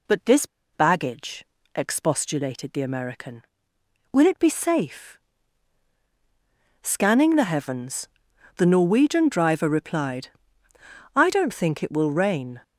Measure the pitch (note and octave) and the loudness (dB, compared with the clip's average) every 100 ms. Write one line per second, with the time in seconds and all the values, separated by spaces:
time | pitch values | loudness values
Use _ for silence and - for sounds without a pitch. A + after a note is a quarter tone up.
0 | _ G#3 - C#4+ - _ _ - D#3 F3+ | _ -2 4 2 2 _ _ 0 2 2
1 | C3+ A#2 - - - _ _ - C3+ - | -2 -8 -16 -16 -20 _ _ -8 -6 -2
2 | D#3+ C#3+ - D3+ C3+ A#2+ C3 D3 C3 C3 | -2 -2 -4 -6 -6 -8 -10 -6 -6 -6
3 | B2+ A#2+ C3 A#2 _ _ _ _ _ _ | -8 -12 -16 -16 _ _ _ _ _ _
4 | _ C4 E4+ - E4 - - E4 D3+ - | _ 2 4 4 0 0 -2 -2 -2 -10
5 | - - _ _ _ _ _ _ _ _ | -20 -20 _ _ _ _ _ _ _ _
6 | _ _ _ _ _ _ _ _ - - | _ _ _ _ _ _ _ _ -10 0
7 | G3+ A#3 D#4+ D#4 G3+ D#3 C#3 B2+ B2 - | 2 4 4 2 0 -2 -4 -8 -8 -12
8 | - _ _ _ _ - F3 F3+ F3 A3+ | -14 _ _ _ _ 0 2 4 4 2
9 | D4 E4 D#4+ F3+ E3 D#3+ D#3+ D3+ - E3 | 2 2 0 2 0 0 0 -2 -4 -6
10 | C#3 B2+ - _ _ _ _ _ - - | -4 -8 -14 _ _ _ _ _ -20 -20
11 | - C4 E4+ G4 D#4+ - E3+ D3+ - D3+ | -4 2 2 2 -2 0 -2 -2 -4 0
12 | D3+ D3 G3 D#3+ B2+ A#2+ _ | 0 0 -2 -2 -6 -14 _